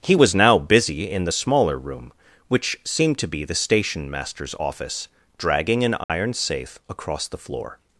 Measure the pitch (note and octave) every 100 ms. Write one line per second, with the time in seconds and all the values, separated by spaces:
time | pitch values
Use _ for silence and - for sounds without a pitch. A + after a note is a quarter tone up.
0 | - F3+ A#2+ F#2+ A2+ G2+ D2 A2 A#2 G#2
1 | F#2+ F#2+ F2 - - C#3 F#2+ C2+ C2+ B1+
2 | B1 _ _ _ _ B2 - - - -
3 | D#3+ D3 F2+ D#2+ D2 - - G#2+ G2+ E2
4 | C#2 C#2+ C#2 - C#2 - D2 - B1+ -
5 | - _ _ - E2+ D2 D#2+ A#2 A#2+ A2
6 | - E2 A2+ A#2+ - C#2 C2 - - -
7 | - D2 - - - B1+ - - _